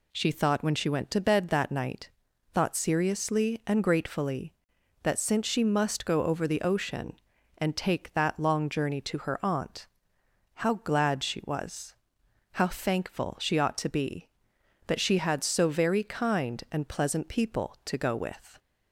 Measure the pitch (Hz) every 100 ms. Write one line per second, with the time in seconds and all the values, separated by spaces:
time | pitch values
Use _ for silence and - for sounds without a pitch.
0 | _ - 160 - 151 143 156 147 151 143
1 | - 208 190 208 175 151 135 139 127 -
2 | - _ _ _ _ - 160 - - 160
3 | 185 202 - 214 220 226 - 214 190 165
4 | - - 143 131 165 _ _ _ _ _
5 | 160 - - 214 214 - 220 208 214 -
6 | - 160 - 165 160 156 175 196 - -
7 | - - _ _ _ _ 156 151 - 180
8 | - - 156 - 156 156 151 156 147 143
9 | - 147 - 139 196 151 - - - _
10 | _ _ _ _ _ - 226 220 - 147
11 | 147 139 - - - 143 - - - _
12 | _ _ _ _ _ - 180 - - 185
13 | 185 - - - - 156 143 - - 151
14 | 139 - - _ _ _ _ _ - 165
15 | - 185 175 147 - - 165 151 165 202
16 | 214 - 233 202 123 120 - 156 143 -
17 | 147 165 - - 220 139 85 - - 135
18 | 135 113 69 - - - _ _ _